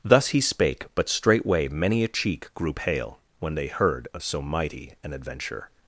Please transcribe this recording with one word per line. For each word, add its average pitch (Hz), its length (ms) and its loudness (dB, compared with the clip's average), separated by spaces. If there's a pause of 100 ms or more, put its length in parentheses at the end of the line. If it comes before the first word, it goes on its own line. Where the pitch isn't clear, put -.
Thus 123 260 6
he 143 120 2
spake, - 440 0 (100)
but - 140 0
straightway 95 580 2
many 92 360 0
a 113 40 0
cheek - 480 -4
grew 80 180 -2
pale 67 480 -4 (200)
when 80 160 -4
they 71 120 -2
heard 67 480 0
of - 80 -10
so - 180 -4
mighty 73 520 -4 (100)
an 76 100 -8
adventure. - 580 -10 (160)